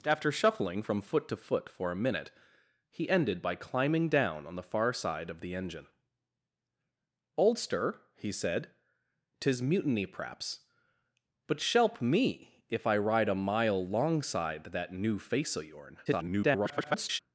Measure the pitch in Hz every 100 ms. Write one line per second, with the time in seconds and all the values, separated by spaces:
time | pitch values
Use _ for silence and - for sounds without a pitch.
0 | 151 151 151 143 220 220 95 92 107 104
1 | - 156 - 110 - 131 - - 90 90
2 | 127 90 71 _ _ _ _ _ _ -
3 | 165 185 123 87 90 90 - 127 139 160
4 | 165 147 107 78 73 90 - 107 117 123
5 | - 78 82 82 92 92 92 80 71 _
6 | _ _ _ _ _ _ _ _ _ _
7 | _ _ _ - 202 233 - 90 127 -
8 | _ _ 104 - 95 95 - _ _ _
9 | _ _ _ _ 143 123 127 185 151 110
10 | 95 - 65 - - - _ _ _ _
11 | _ _ _ _ - 151 - 233 220 -
12 | 120 180 240 82 - _ _ 110 113 104
13 | 104 110 104 98 98 107 113 95 92 107
14 | 151 160 139 101 80 78 87 90 85 92
15 | 110 101 - 127 147 - 78 76 69 69
16 | - 101 85 101 104 135 - - - 196
17 | - - _